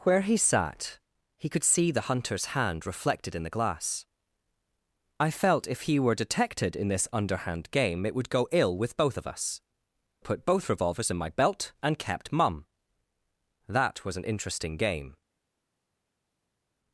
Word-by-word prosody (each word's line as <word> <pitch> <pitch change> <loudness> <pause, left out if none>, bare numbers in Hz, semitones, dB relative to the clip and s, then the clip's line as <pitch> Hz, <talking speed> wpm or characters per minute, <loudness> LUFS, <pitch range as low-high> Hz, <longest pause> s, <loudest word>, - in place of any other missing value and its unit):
Where 185 +1 +6
he 220 +3 +3
sat - - +2 0.4
he 155 - -5
could 155 +1 -2
see 170 -1 +7
the 165 - +1
hunter's 120 -7 -2
hand 100 - -1
reflected - - -3
in 85 -1 -5
the 80 - -7
glass. 110 -7 -2 1.2
I 155 +1 +3
felt 170 -2 +3
if 125 - -5
he 150 -3 +2
were 120 -4 +4
detected 165 - 0
in 100 - -2
this 95 -1 +2
underhand 95 -6 -3
game 85 +4 +1
it 110 - -2
would 130 -1 -3
go 125 -1 +2
ill 130 - +3
with 120 +1 -3
both 145 -7 +2
of - - -7
us; - - -4 0.6
put - - -5
both 180 -3 +2
revolvers 90 +2 0
in 90 - -2
my 80 -2 -4
belt, - - +1
and - - +1
kept - - -5
mum. 75 -3 +2 1.0
That - - 0
was 95 -1 -6
an 90 - -7
interesting 95 -7 -4
game. 75 -7 -2
110 Hz, 160 wpm, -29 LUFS, 90-150 Hz, 1.2 s, see